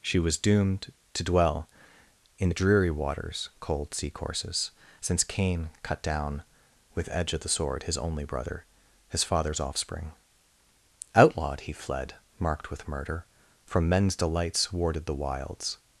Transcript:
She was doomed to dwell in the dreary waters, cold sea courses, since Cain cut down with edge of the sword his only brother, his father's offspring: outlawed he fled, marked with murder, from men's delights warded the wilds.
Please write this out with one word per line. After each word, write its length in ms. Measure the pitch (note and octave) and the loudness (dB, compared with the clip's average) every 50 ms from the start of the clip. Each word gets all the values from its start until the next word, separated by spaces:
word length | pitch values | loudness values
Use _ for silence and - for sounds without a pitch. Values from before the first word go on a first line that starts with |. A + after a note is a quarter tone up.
She 160 | - - - | -4 2 2
was 200 | F#2 E2 E2 D#2 | 2 4 2 0
doomed 540 | - - G#2 G#2 G#2 G2 G2 F#2+ F#2 - - - _ _ _ _ | 2 4 4 6 6 4 2 0 -2 -4 -14 -18 _ _ _ _
to 100 | - F2+ | -6 -2
dwell 440 | F2+ F2 F2+ E2+ D#2+ D2 D2+ D#2 _ _ - - - - - - _ _ _ _ _ _ - | 2 4 6 6 4 2 -2 -8 _ _ -20 -20 -20 -20 -20 -20 _ _ _ _ _ _ 0
in 100 | G2 | 0
the 60 | F2 | 0
dreary 380 | E2+ - F#2+ G2 G#2 G2+ F#2 F2 | 2 4 4 6 6 6 6 4
waters, 580 | D2+ D2 D2 C#2+ C#2+ - - E2 E2 - - - _ _ | 0 0 -2 -2 -2 -4 -6 -8 -8 -10 -10 -10 _ _
cold 340 | - - D#2 C#2+ D2+ - | -4 -4 -2 -2 -2 -6
sea 180 | - - - D2 | -6 -6 -6 -6
courses, 600 | - - - - - - - F2+ E2+ - - - _ _ - - - - | -6 -6 -8 -6 -6 -6 -6 -4 -4 -6 -6 -6 _ _ -20 -20 -16 -10
since 240 | - - F2+ F2+ - | -2 -2 0 0 0
Cain 460 | - - - F#2+ F#2 F2 E2 E2 D#2+ - _ | 0 0 0 2 2 2 0 -4 -6 -10 _
cut 200 | - - D#2 - | -6 -6 -6 -4
down 400 | - E2 D2+ D2+ D2 D2 D2 D2+ - _ _ _ _ _ _ _ _ _ _ | -2 -2 -2 -2 -2 -4 -6 -8 -10 _ _ _ _ _ _ _ _ _ _
with 140 | F#2 F2 - | -6 -4 -2
edge 240 | - F2 E2+ D#2+ | -2 -2 -2 -2
of 80 | E2 D#2+ | -2 -4
the 80 | - - | -2 -2
sword 360 | - - D#2+ C#2+ C2+ C#2 - | -2 0 0 -2 -2 -4 -4
his 140 | - D#2+ C#2 | -4 -4 -2
only 260 | B1 E2+ D#2 D2 C#2+ | -2 -4 -4 -4 -6
brother, 420 | C#2+ - B1 B1+ - - - - _ _ _ _ _ _ _ _ _ | -4 -6 -6 -4 -6 -8 -10 -12 _ _ _ _ _ _ _ _ _
his 160 | - - - | -2 -2 0
father's 360 | - G2 D#2+ D#2 D#2 D2+ - | 2 2 2 2 0 -2 -2
offspring: 520 | D2 C2+ - - - - D#2+ D#2+ E2 D#2+ - _ _ _ _ _ _ _ _ _ _ _ _ _ _ _ _ _ - _ - | -4 -2 -4 -6 -6 -6 -8 -8 -8 -10 -12 _ _ _ _ _ _ _ _ _ _ _ _ _ _ _ _ _ -20 _ 8
outlawed 460 | A2+ C3 E3 - - E2 C#2+ C#2 - | 10 10 10 8 0 -4 -4 -4 -6
he 120 | - - | -8 -10
fled, 420 | D2+ - - - C2+ C2 C2 C2 - - _ _ _ - | -10 -10 -6 -6 -4 -4 -6 -8 -12 -18 _ _ _ -2
marked 300 | E2+ D#2+ D2+ - - - | -2 -2 -2 -2 -6 -12
with 200 | E2+ - - - | -12 -10 -8 -8
murder, 360 | C#2+ C#2 C#2+ D#2 D#2+ E2 - _ _ _ _ _ _ _ _ | -8 -8 -6 -6 -8 -8 -10 _ _ _ _ _ _ _ _
from 240 | - - F#2 E2 E2 | -2 0 2 4 4
men's 280 | F2+ F#2+ G2+ F#2+ - | 4 4 4 2 2
delights 540 | - F2+ D#2+ D#2+ E2+ E2+ E2+ - - - - | 0 0 0 0 0 -2 0 -2 -2 -2 -2
warded 360 | F#2 F2 E2+ E2 D#2 D#2 D#2 | -2 0 0 0 0 -2 -4
the 80 | - D2 | -4 -4
wilds. 640 | C#2 C#2+ C#2 C2 C2+ C2+ - - - - - - - _ _ _ _ | -4 -4 -4 -4 -4 -6 -10 -10 -8 -8 -8 -8 -10 _ _ _ _